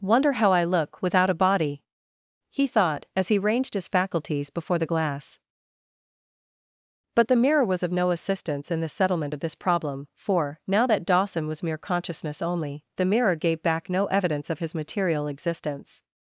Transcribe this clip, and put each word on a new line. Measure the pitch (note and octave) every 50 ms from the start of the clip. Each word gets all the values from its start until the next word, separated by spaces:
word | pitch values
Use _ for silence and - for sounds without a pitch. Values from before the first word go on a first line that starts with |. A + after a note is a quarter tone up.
"Wonder | G3 F#3 G#3+ C4 C#4 D4 C4+
how | G#3+ A3+ G3
I | F#3 F3 E3+
look | F3 F#3 F3 D3+ - - - -
without | F3+ - F#3 F#3 F#3
a | F3+
body?" | D#3+ F#3+ F#3 G3 F#3+ D#3+ D3 C#3+ - _ _ _ _ _ _ _ _ _ _ _ _ _ _
he | _ - C#4
thought, | C4+ - A3+ F#3+ D#3+ D3+ - - _ _
as | F#3+ F#3
he | - A3
ranged | G3 F#3+ G#3 A3 B3+ C4 - -
his | G3 F3
faculties | - - F3+ F#3 F#3+ - E3 - - D3+ C#3+ C#3+ -
before | _ E3+ - - F3+ E3
the | D#3+
glass. | - E3+ D#3+ D#3+ D3+ C#3+ C#3+ - - - _ _ _ _ _ _ _ _ _ _ _ _ _ _ _ _ _ _ _ _ _ _ _ _ _ _ _ _ _ _ _ _ _ _ _ _
But | A#3+ A#3
the | - B3+
mirror | A#3 A#3+ C#4 D#4 D4+ B3+
was | F#3+ F#3 F3 F#3
of | E3+
no | F3 F3+ F3+ F3+
assistance | F3 E3 - - F#3+ - - E3+ D3 C#3+ C#3+ -
in | F3 D#3+
the | E3 D#3
settlement | - - F#3+ F#3 F#3 E3 D3+ C#3+ D3+
of | C#3+
this | - D#3+ -
problem, | _ - F#3+ F3 E3+ D#3 D3 C#3 C#3 C#3 _ _
for, | _ - - G3 F3 D3 C#3+ D3 _ _
now | - F#3+ G#3 B3
that | B3+ A3 - E3+
Dawson | - F3+ F3+ G3 G3 - E3+ D#3
was | D3+ D#3 - -
mere | E3 D#3+
consciousness | D3+ - - F#3 F3 - - D#3+ - - D3+ D3 - E3+
only, | E3+ F3+ F3 D#3 C#3+ C#3+ D3+ _ _ _
the | - F#3
mirror | F#3 G3+ A#3+ B3+ G3+ E3+
gave | D#3 - E3 E3 D#3+ -
back | E3+ D#3+ E3 _ -
no | F3+ F#3 G3+
evidence | - - G3 F#3+ E3 D3+ D3 - -
of | E3 -
his | E3+ D#3+ -
material | D#3+ D3+ - - G#3 G3 F3+ D#3+ D3 D3
existence. | D3 C#3+ D3 - F3 E3 - - D3+ C#3+ C#3 - - - - _ _ _ _